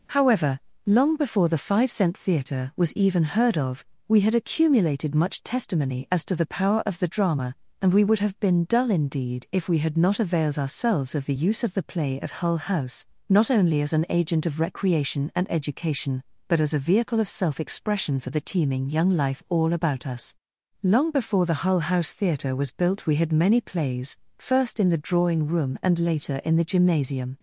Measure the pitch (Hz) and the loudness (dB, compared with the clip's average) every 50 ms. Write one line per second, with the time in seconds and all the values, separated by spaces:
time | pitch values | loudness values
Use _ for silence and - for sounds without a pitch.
0 | _ - - 285 277 262 226 175 160 139 131 - - - - - _ 202 202 233 | _ -2 0 2 4 4 4 2 2 -2 -2 -4 -8 -20 -20 -6 _ 2 4 4
1 | 277 302 320 285 302 226 - 202 175 165 165 151 - - 196 214 254 247 - - | 4 2 2 0 -2 -2 2 2 2 2 0 -2 -2 0 0 0 2 0 0 0
2 | 196 170 175 - - 190 175 147 131 - 139 131 131 135 _ - 175 160 - - | 0 0 0 -2 -2 -2 -2 -2 -2 -4 -4 -4 -4 -6 _ -2 -2 0 2 0
3 | 196 196 175 175 160 147 - 214 240 240 208 160 135 131 127 - - - - - | 0 2 2 2 0 2 2 2 2 2 2 0 -2 -2 -4 -6 -12 -20 -20 -20
4 | _ - 220 214 196 220 226 233 - - - - 320 320 285 233 180 160 143 139 | _ 2 2 4 4 4 0 0 -2 -2 0 2 2 4 4 4 4 2 0 -2
5 | - 147 139 151 160 - - - _ - 240 254 - - 185 156 143 131 127 123 | -2 0 2 2 2 2 -2 -6 _ -4 -4 -4 -2 -2 -2 -2 0 -2 -2 -6
6 | - _ 185 170 - - 190 151 165 - - - 190 196 214 220 - - 175 - | -2 _ -2 -2 0 -2 -2 -2 -2 -4 -2 -2 0 0 0 0 -2 -4 -2 -2
7 | - - - 214 202 180 156 131 127 127 131 - - - _ _ - 185 175 208 | -4 -4 0 0 0 0 0 -2 -4 -6 -8 -10 -18 -20 _ _ 0 2 4 4
8 | 208 196 220 208 202 208 196 _ - 190 175 175 170 - 226 240 254 247 202 160 | 4 4 2 0 0 -4 -2 _ 0 2 2 2 2 2 0 0 2 2 0 0
9 | 147 139 - 139 127 123 123 127 - _ - 190 - - 170 156 151 160 151 165 | 0 -2 -2 -4 -4 -4 -6 -6 -8 _ -4 -4 0 0 0 0 0 0 2 2
10 | 170 190 202 - 214 170 175 165 160 151 143 147 139 135 - - - 240 208 151 | 2 2 2 0 -2 0 0 0 0 0 -2 -2 -4 -2 -2 -2 0 0 0 0
11 | 135 127 - 147 135 - 139 131 151 190 220 - - 190 - 196 - - - 180 | -2 -2 -4 -4 -2 -2 -2 0 0 0 0 0 -2 -2 -4 -4 -6 -4 -4 -2
12 | 151 135 131 135 - - - - 180 170 170 160 - - 196 160 131 123 - - | -2 -2 -2 -4 -6 -8 -8 -4 -2 -2 -2 -2 -2 -2 -2 -2 -2 -2 -6 -8
13 | - - - - _ - 190 202 226 - 262 214 185 165 160 147 147 147 165 151 | -8 -10 -20 -20 _ 4 4 4 4 4 2 2 2 2 2 0 0 0 0 0
14 | 165 - 175 175 170 - 165 160 151 165 143 156 160 175 - - - 190 170 156 | 0 2 0 0 0 2 0 0 0 -2 -2 -2 -4 -4 -2 -2 0 0 2 2
15 | 143 - - 143 139 147 _ 180 185 - 175 160 143 151 - - - 165 147 - | 0 -2 -2 -4 -4 -2 _ -4 -2 -2 -2 -4 -2 -4 -8 -4 -4 -2 -2 -2
16 | - 139 131 131 - - - - _ _ 180 156 156 147 160 143 135 160 185 226 | -2 -2 -4 -4 -6 -12 -20 -20 _ _ 0 0 2 0 0 -2 0 2 0 0
17 | 233 - 240 220 214 - - - 196 160 143 - 117 - - - _ 220 208 202 | 0 0 -2 -2 -2 -2 -2 -2 -2 -2 -2 -4 -4 -6 -6 -6 _ -4 -2 -2
18 | - - 135 135 - 127 123 156 - - - 185 156 139 135 131 135 135 151 156 | 0 -2 -2 -2 -2 -4 -4 -4 -6 -2 -2 0 0 0 0 -2 -4 -2 0 0
19 | 170 190 190 160 143 135 135 - - _ 175 165 160 165 170 165 - 156 135 123 | 2 2 2 2 0 -2 -2 -6 -6 _ -2 0 0 0 0 0 -2 -2 -2 -4
20 | - 135 123 123 - - - _ _ _ _ _ _ _ _ _ - 185 196 254 | -6 -8 -8 -8 -10 -14 -16 _ _ _ _ _ _ _ _ _ 0 2 2 2
21 | 302 330 294 277 220 - - 185 180 165 160 139 - 190 190 180 156 165 180 175 | 2 0 -2 -2 -2 0 0 0 2 0 -2 -2 0 0 0 0 0 0 0 0
22 | 165 - - _ 208 180 156 135 - 135 131 131 143 131 - - 175 175 196 - | -2 -2 -4 _ -2 -2 -2 -2 -2 -4 -2 -2 -4 -6 -2 -2 0 0 0 -2
23 | - 160 147 147 165 156 160 156 170 196 226 240 _ - - 175 151 131 127 123 | -2 -2 0 0 0 0 2 2 2 4 2 0 _ -2 -4 -4 -2 -2 -4 -4
24 | 123 135 - - - - _ _ - - 262 262 262 233 - - 196 180 170 156 | -6 -6 -8 -10 -16 -20 _ _ -4 0 0 0 0 -2 -2 0 2 2 2 0
25 | - - 180 175 175 175 170 160 151 147 165 170 143 131 135 - - 185 175 165 | -2 0 0 2 2 2 2 0 0 0 0 0 0 -2 -4 -2 0 0 0 2
26 | 170 170 165 151 - - 135 135 - 165 160 165 170 - - 180 180 180 170 151 | 0 0 0 -2 -2 -4 -6 -4 0 0 2 2 2 2 2 4 4 4 4 2
27 | 135 135 139 131 127 127 135 _ | 0 -2 -4 -4 -4 -6 -8 _